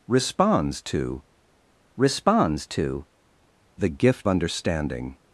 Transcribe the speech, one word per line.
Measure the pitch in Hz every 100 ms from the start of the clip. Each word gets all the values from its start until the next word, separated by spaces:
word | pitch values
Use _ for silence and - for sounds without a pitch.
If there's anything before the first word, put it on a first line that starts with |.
| -
Responds | 127 - - 202 196 71 69
to | - 80 64 65 _ _ _ _ _ _ _ -
responds | 135 - - 226 104 76 -
to | - 71 67 - _ _ _ _ _ _ -
the | 95
Gift | 73 123 131 101
Understanding? | 92 82 - - 80 73 62 64 67 _